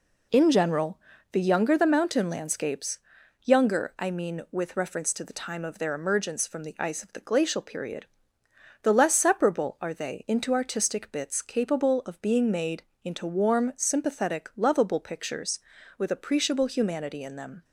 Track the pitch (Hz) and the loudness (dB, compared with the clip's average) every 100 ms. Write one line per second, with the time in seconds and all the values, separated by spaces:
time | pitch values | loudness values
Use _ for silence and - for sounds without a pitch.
0 | _ _ _ 240 330 240 170 156 156 - | _ _ _ 6 6 6 4 0 -2 -6
1 | _ - _ 190 185 185 226 320 330 302 | _ -20 _ 0 4 4 4 4 4 4
2 | 339 262 180 165 156 - 151 139 - - | 2 0 -2 -4 -6 -4 -4 -4 -8 -10
3 | _ - _ _ - 262 247 185 - - | _ -20 _ _ -2 2 2 0 -6 -8
4 | 185 175 175 170 - 180 175 - 185 170 | -8 -6 -8 -8 -8 -6 -6 -6 -6 -6
5 | 156 - - - - 170 165 147 160 147 | -6 -6 -10 -10 -10 -8 -10 -6 -6 -4
6 | 170 202 196 156 - 160 156 - 170 156 | 0 0 -2 -6 -8 -8 -12 -6 -6 -6
7 | - - - 240 320 - - - 135 - | -12 -16 0 0 2 -2 -6 -10 -8 -10
8 | - _ _ _ _ _ - - 220 214 | -12 _ _ _ _ _ -20 -2 4 6
9 | 311 - 330 392 226 170 147 - 170 160 | 6 4 2 4 2 2 -4 -4 -8 -6
10 | 147 - - 226 254 254 254 240 - 208 | -8 -8 0 0 2 -2 -2 -2 -2 -2
11 | - 147 139 - - 240 240 285 269 262 | -6 -8 -4 -6 -2 -2 0 2 4 2
12 | - 170 208 240 240 180 165 165 _ _ | -2 -4 2 4 4 2 -2 -6 _ _
13 | 175 170 170 175 208 233 240 254 - 285 | -10 -6 -4 2 2 2 0 -2 -2 0
14 | 294 - 185 165 - - 233 294 208 165 | -2 -2 -4 -4 -8 0 2 2 2 0
15 | - 165 - - - - _ - - - | -4 -10 -8 -8 -8 -8 _ -20 -20 -8
16 | 190 180 - 294 - 269 262 - 208 165 | -4 -4 0 0 2 0 0 2 0 -2
17 | 147 147 135 139 135 135 _ | -8 -8 -10 -12 -12 -16 _